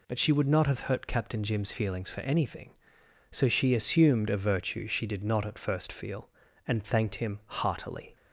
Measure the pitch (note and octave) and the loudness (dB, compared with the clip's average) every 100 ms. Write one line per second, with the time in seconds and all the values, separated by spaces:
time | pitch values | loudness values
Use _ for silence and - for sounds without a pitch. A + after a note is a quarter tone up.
0 | - B2+ - D3 C#3 D3+ D3 C3 - B2+ | -6 -2 2 4 4 4 4 0 0 -2
1 | - - - G#2+ G#2 G#2+ G2 - G2+ F#2 | 0 -2 -2 -4 -2 -2 -2 -2 -2 -2
2 | F#2+ - - E3 C3 - - _ _ _ | -6 -8 0 0 0 -6 -18 _ _ _
3 | _ _ _ - B2+ - C3 A#2+ - E3 | _ _ _ 0 2 4 2 2 4 6
4 | D#3+ A#2 G#2 G2+ G2+ F#2+ - A2 A2 - | 6 6 2 0 0 0 -2 -8 -6 -4
5 | G#2+ G2 G#2 A2 G#2 - - F#2 - - | -4 -4 0 0 -2 -6 -6 -4 -6 -8
6 | - G2+ - _ _ _ - A2+ - A2+ | -10 -10 -12 _ _ _ -4 -4 0 0
7 | A2 - A2+ G#2 - - G#2 F2+ - D#2+ | 0 -2 -6 -6 -10 -2 -2 -2 -8 -12
8 | - - _ | -14 -20 _